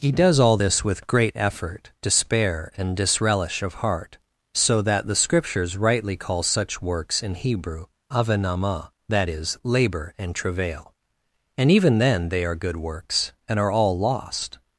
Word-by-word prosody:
He 140 -1 +2
does 170 0 +5
all 115 -3 +7
this 100 -1 +2
with 95 -4 -3
great 115 -4 +3
effort, 100 0 -5
despair 95 -8 +2
and 95 -1 -4
disrelish 100 -2 +1
of - - -5
heart, - - -4 0.4
so 110 -2 +4
that 105 -1 0
the 105 - -2
Scriptures 95 - +1
rightly 110 -2 +1
call 90 -1 -5
such - - 0
works 85 -3 -2
in 105 -5 -6
Hebrew 90 -5 -5 0.3
Avenama, 100 -5 -1 0.2
that 100 -5 +1
is, 80 0 -4
labor 120 - 0
and 90 -3 -7
travail. 90 -2 -5 0.6
And 135 +4 +4
even 175 - +6
then 110 -9 +2
they 90 0 -1
are 85 -1 -3
good 85 0 -5
works, 80 -1 -2 0.2
and 110 - -2
are 100 -1 +1
all 105 -4 +2
lost. - - -3
100 Hz, 160 wpm, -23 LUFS, 90-115 Hz, 0.6 s, all